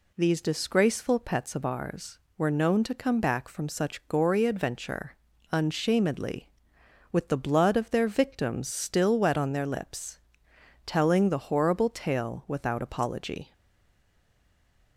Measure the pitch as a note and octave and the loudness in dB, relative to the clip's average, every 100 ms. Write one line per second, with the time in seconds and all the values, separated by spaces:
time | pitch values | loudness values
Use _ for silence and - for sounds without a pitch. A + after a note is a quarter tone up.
0 | _ - E3+ E3+ - D#3 - F#3 G#3+ - | _ 0 2 2 -2 -4 0 4 4 2
1 | - A#3+ - C#3 - - C3 B2+ C#3 - | 0 0 0 -4 -2 -6 -4 -4 -8 -10
2 | - - _ - D#3 D3+ D#3+ G3+ A3 B3 | -16 -18 _ -4 0 2 4 2 0 -2
3 | B3+ A#3+ E3+ B2 - - D3+ - D3+ - | -2 0 0 -2 -4 -8 -8 -4 -6 -6
4 | _ D3+ E3 G3 A#3 G3+ C3 B2 - - | _ 0 2 2 0 0 -4 -4 -8 -8
5 | - _ _ _ _ D#3+ D#3 - - A#3 | -8 _ _ _ _ 0 0 0 0 2
6 | F#3 C3 - - - _ _ _ _ _ | 2 -2 -6 -8 -12 _ _ _ _ _
7 | _ F3 - C#3+ C#3 D3+ F3+ - - A#3 | _ -2 0 -2 2 4 4 2 0 0
8 | A3+ G#3 C4+ - B2+ A#2+ C3 - - F3+ | 2 2 0 0 -4 -4 -6 -8 -2 2
9 | F#3+ A#3 F#3+ D3 C#3 C#3+ C#3+ C3+ - - | 4 4 2 2 0 -2 -2 -4 -8 -14
10 | - - _ _ _ _ - _ - E3+ | -14 -16 _ _ _ _ -20 _ -4 2
11 | D#3 F3+ G3 C#3+ - D3 D#3+ F3+ A#3 - | 4 4 4 0 0 0 2 2 0 -2
12 | E3 C3 A#2 A#2+ - C#3+ B2+ A#2 - - | -2 -2 -2 -8 -8 -6 -4 -4 -6 -4
13 | A#2+ A#2 - - D3+ _ _ _ _ _ | -4 -4 -8 -10 -12 _ _ _ _ _
14 | _ _ _ _ _ _ _ _ _ | _ _ _ _ _ _ _ _ _